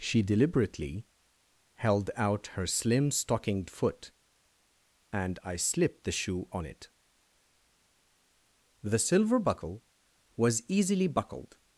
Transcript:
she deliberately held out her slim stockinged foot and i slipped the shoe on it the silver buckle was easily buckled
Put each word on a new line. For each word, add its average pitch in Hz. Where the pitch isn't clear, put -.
she 113
deliberately 104
held 101
out 104
her 92
slim 131
stockinged 101
foot -
and 92
i 90
slipped -
the 95
shoe 92
on 87
it -
the 107
silver 214
buckle 107
was 117
easily 190
buckled -